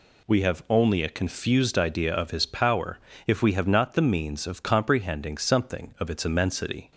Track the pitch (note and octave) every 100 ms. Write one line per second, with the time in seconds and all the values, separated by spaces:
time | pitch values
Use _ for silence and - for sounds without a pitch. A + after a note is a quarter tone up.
0 | _ _ - G#2+ F#2+ E2+ - A2+ A#2 F#2+
1 | D#2 - F2+ - - B2+ B2 - E2+ E2
2 | D#2+ E2+ E2+ E2 - - A#2+ A2 E2+ -
3 | - - - G#2+ A2+ F#2 F#2 G#2 B2+ -
4 | D3+ F2 D2+ D2 F2 F#2 - A2 G#2+ C3+
5 | F#2+ D2+ D2+ D2+ - C3 - - - -
6 | E2 E2 F2 E2 F#2+ - - - -